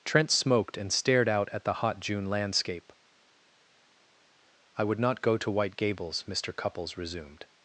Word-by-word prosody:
Trent 155 0 +4
smoked 125 -6 +4
and 100 -2 -7
stared 125 0 +5
out 105 -1 +1
at - - -7
the - - -1
hot - - -1
June 100 -1 -3
landscape. 100 -3 -1 1.9
"I 110 - 0
would 110 +2 -1
not 125 +1 +1
go 115 -1 +3
to 110 - -3
White 100 -1 -1
Gables," 95 -6 -3
Mister - - -3
Cupples 85 0 -6
resumed. 85 -4 -10
105 Hz, 155 wpm, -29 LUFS, 90-110 Hz, 1.9 s, stared